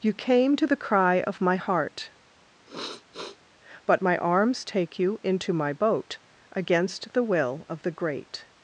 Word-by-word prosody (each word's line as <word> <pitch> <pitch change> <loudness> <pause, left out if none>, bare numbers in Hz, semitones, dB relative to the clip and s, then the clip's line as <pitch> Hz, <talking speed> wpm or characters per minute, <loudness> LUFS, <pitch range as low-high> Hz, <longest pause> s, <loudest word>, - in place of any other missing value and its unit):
You 215 -2 +1
came 255 +6 +3
to 305 +2 +2
the 280 -3 0
cry 180 -3 +4
of 200 -1 -5
my 185 0 +3
heart, 190 - -3 1.7
but - - +4
my 180 -2 +3
arms 200 +9 +2
take 180 -6 -3
you 190 +4 0
into 190 0 -1
my 145 -3 -1
boat 215 +10 -1 0.3
against 185 +3 -1
the 250 -1 +3
will 155 - -1
of 160 -1 -9
the 180 - -2
great! 160 -2 -7
185 Hz, 155 wpm, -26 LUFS, 170-215 Hz, 1.7 s, cry